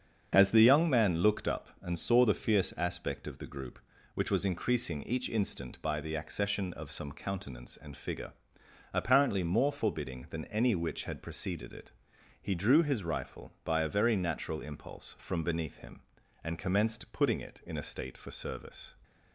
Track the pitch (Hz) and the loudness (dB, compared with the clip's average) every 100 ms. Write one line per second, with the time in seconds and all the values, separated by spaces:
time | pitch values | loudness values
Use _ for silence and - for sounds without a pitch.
0 | _ _ _ 98 98 113 113 147 165 127 | _ _ _ 6 8 10 10 8 6 4
1 | 104 82 87 85 - 62 - - 90 87 | 4 4 4 2 -2 -2 -6 -12 -4 -2
2 | - 120 120 95 - 104 - - 87 - | 4 6 6 2 2 2 2 -2 -4 -2
3 | 71 69 76 67 71 69 64 - _ _ | -4 -4 -8 -8 -8 -6 -8 -10 _ _
4 | _ - 98 98 95 85 - 123 - 73 | _ -4 0 2 2 0 0 0 0 -4
5 | - 127 - 110 98 - 64 - 78 76 | -2 -2 0 0 0 -4 -8 -6 -4 -2
6 | 78 76 - - 101 - 92 - 76 - | -2 -4 -4 -4 -2 -2 -4 -6 -6 -4
7 | 73 - - 95 - 62 60 - 73 69 | -6 -6 -4 -4 -6 -10 -10 -10 -10 -8
8 | - 73 55 - _ _ - - - 92 | -6 -6 -8 -12 _ _ -20 -20 -6 -6
9 | 110 135 139 101 85 101 139 - 107 80 | 2 4 4 0 2 2 2 0 -2 -2
10 | 67 65 73 80 76 107 123 92 82 - | -6 -8 -8 -8 -4 0 2 2 0 -4
11 | - 76 - - 98 82 60 50 - _ | -8 -8 -6 -4 -4 -4 -6 -12 -16 _
12 | _ _ - _ - 90 101 147 147 120 | _ _ -20 _ -4 0 4 4 4 -2
13 | 85 71 - - 67 _ 82 80 80 101 | 0 -2 -4 -12 -14 _ -2 0 0 2
14 | 117 104 87 76 - 78 67 73 - 50 | 2 2 0 -2 -4 -4 -4 -8 -10 -12
15 | - - - 87 80 82 78 - 60 50 | -12 -12 -4 -2 0 0 -4 -8 -14 -14
16 | _ _ _ _ 82 82 95 98 113 - | _ _ _ _ -6 -4 2 2 2 -2
17 | - - 139 82 52 - - 78 - - | -8 0 0 0 -6 -14 -6 -6 -4 -6
18 | 65 - - - 76 64 - - - - | -8 -8 -8 -6 -4 -6 -10 -14 -16 -18
19 | - _ _ | -20 _ _